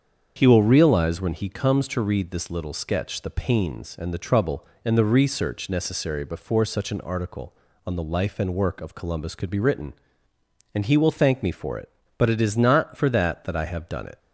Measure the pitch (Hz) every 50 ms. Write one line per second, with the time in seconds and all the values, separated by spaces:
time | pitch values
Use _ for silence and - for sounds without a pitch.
0 | _ _ _ _ _ _ _ - 135 127 120 110 104 110 127 143 165 156 117 87
1 | 80 82 85 85 92 90 85 - 101 95 _ - - 135 135 139 131 - - 127
2 | 110 101 104 101 92 82 - 85 - - 85 85 76 76 71 - - - 107 90
3 | - - - - - - - - - - 123 110 95 80 62 55 - - - -
4 | 82 87 85 85 - - 127 113 95 82 71 69 _ _ _ _ _ 117 113 113
5 | 110 107 117 131 139 135 - - 87 71 58 - - - 95 87 - - 95 -
6 | - 82 78 73 73 - 85 - _ - 117 110 113 - - 107 98 - 101 98
7 | - - 92 90 90 - - - 64 - _ _ _ _ _ _ _ 95 90 87
8 | 80 78 82 87 98 104 - - 104 92 90 92 101 90 - - 82 78 - -
9 | - 85 82 80 73 80 - - - 87 98 101 107 139 127 - 73 69 67 _
10 | _ _ _ _ _ _ _ _ _ _ _ _ _ _ _ 107 101 104 143 147
11 | 156 160 - - 147 135 131 - - 92 87 - - 69 60 53 - _ _ _
12 | _ _ _ _ 120 113 113 110 113 104 101 117 120 123 135 160 - - - -
13 | 147 139 120 107 90 85 - - - - 82 80 78 78 87 85 80 _ 78 64
14 | 50 50 50 _ _ _